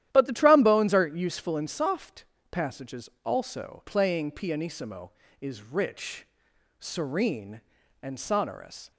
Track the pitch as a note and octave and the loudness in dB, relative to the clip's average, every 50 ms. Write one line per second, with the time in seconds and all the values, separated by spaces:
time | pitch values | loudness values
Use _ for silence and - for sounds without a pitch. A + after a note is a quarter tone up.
0 | _ _ - C4+ B3+ - B3 - D4+ D4 D#4 D4 A#3+ G#3+ G#3+ G#3+ G#3+ G3+ G3+ F#3+ | _ _ 4 4 4 4 0 4 8 8 10 10 10 8 6 6 4 4 4 4
1 | F3+ D3 D3 E3+ F3+ F3 - - - F3+ D#3+ D3+ D3+ D3 - - D4+ F#4+ F#4+ D4+ | 4 2 -2 -4 -4 -4 -4 -4 -6 -4 -2 -2 -4 -6 -4 -2 0 -2 -2 -4
2 | - - _ - - _ _ _ _ _ - F3+ D#3+ C3+ - - C3 A#2+ - B2 | -6 -18 _ -20 -20 _ _ _ _ _ -6 -4 -4 -4 -6 -12 -14 -12 -12 -12
3 | A#2 - _ _ _ A#2 - B3+ A#3+ - - B2 G2 - - - _ - - G3+ | -14 -16 _ _ _ 0 0 0 0 -4 -8 -10 -10 -10 -14 -18 _ -4 0 2
4 | G3 F#3+ F3 E3 D3+ D3 D3 - - F3 D#3 D3+ D#3+ E3+ - - C#3+ A2 G2 F2+ | 2 2 0 0 -2 -4 -6 -6 -6 -4 -4 -4 -4 -6 -8 -10 -10 -10 -10 -12
5 | F2+ - _ _ _ _ _ _ - C#3 B2 G#2 G#2 A2+ C3+ F#3+ F#3 - - - | -14 -16 _ _ _ _ _ _ -10 -10 -10 -10 -14 -6 -4 -4 -4 -4 -6 -12
6 | - - - - - _ _ _ _ _ _ _ _ _ _ _ - - - F3+ | -12 -12 -12 -14 -18 _ _ _ _ _ _ _ _ _ _ _ -14 -10 -6 -6
7 | D#3 C3 C3+ F3 A#3+ A3 C#3+ A2 G2+ G2 G#2+ A2+ _ _ _ _ _ _ _ _ | -4 -2 -2 0 0 0 -2 -4 -8 -12 -14 -16 _ _ _ _ _ _ _ _
8 | - C3+ C3+ B2 - - G#3+ G#3 F3 A2 - - - - - - - - _ | -10 -10 -10 -10 -4 -2 0 0 0 -2 -6 -12 -16 -16 -18 -18 -20 -20 _